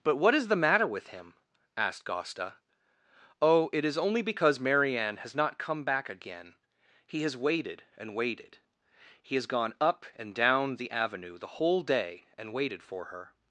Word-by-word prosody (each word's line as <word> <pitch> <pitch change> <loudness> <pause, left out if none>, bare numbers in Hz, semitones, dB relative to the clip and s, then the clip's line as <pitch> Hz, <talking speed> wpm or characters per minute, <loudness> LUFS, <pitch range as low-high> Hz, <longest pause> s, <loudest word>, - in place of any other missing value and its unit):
"But - - +3
what - - +6
is 300 -6 +2
the 215 - +4
matter 205 +7 +5
with - - -7
him?" 90 -4 -17 0.4
asked - - -2
Gosta." - - -6 0.9
Oh, 160 +1 +6
it 150 - 0
is 155 +1 -1
only 205 +7 +1
because 165 - +3
Marianne 130 -6 +2
has - - -12
not 150 +1 0
come 155 -2 -4
back 135 0 -1
again. 85 -2 -13 0.5
He 155 -1 -5
has 155 -4 -1
waited 150 +6 -2
and 105 0 -12
waited. 115 -1 -4 0.6
He - - -5
has 130 -2 0
gone 115 -2 -1
up 165 +3 +2
and 110 -3 -12
down 130 +3 +3
the 120 0 -8
avenue 100 -7 -4
the - - -14
whole 175 +3 +2
day 90 - -1
and 110 0 -12
waited 135 +1 -3
for 95 - -10
her. - - -14
135 Hz, 180 wpm, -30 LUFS, 110-155 Hz, 0.9 s, what